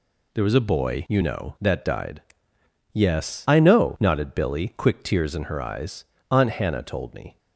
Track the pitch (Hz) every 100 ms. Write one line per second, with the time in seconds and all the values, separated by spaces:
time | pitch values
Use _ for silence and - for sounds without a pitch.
0 | _ _ _ - 101 127 107 78 64 65
1 | - 104 82 - - - - 87 - 55
2 | 50 78 _ _ _ _ _ _ _ 110
3 | 98 78 - - - 156 160 226 71 -
4 | 98 76 71 - 65 73 95 - 120 -
5 | - 92 78 80 78 76 58 53 82 -
6 | _ _ _ 131 120 - 95 65 - -
7 | 64 52 53 _ _